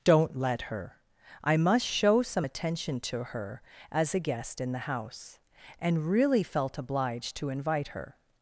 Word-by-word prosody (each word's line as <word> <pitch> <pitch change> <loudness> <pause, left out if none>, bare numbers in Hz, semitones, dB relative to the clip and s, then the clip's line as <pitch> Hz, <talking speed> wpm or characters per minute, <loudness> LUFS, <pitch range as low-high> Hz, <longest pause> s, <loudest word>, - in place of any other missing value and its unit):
"Don't 160 -4 +7
let 130 -2 -1
her; - - -8 0.4
I 155 +2 +5
must 190 +10 +5
show 215 +3 +5
some 185 - -2
attention 155 -1 -3
to 120 0 -4
her 110 -4 -9 0.3
as 160 +2 +1
a 190 - +2
guest 130 -6 -5
in 125 0 -3
the 125 -2 -5
house, 120 -6 -7 0.4
and 165 -2 +1
really 240 +2 +5
felt 140 -3 -3
obliged 130 -3 -3
to 145 - -4
invite 145 +2 -1
her. - - -11
150 Hz, 165 wpm, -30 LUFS, 130-170 Hz, 0.4 s, Don't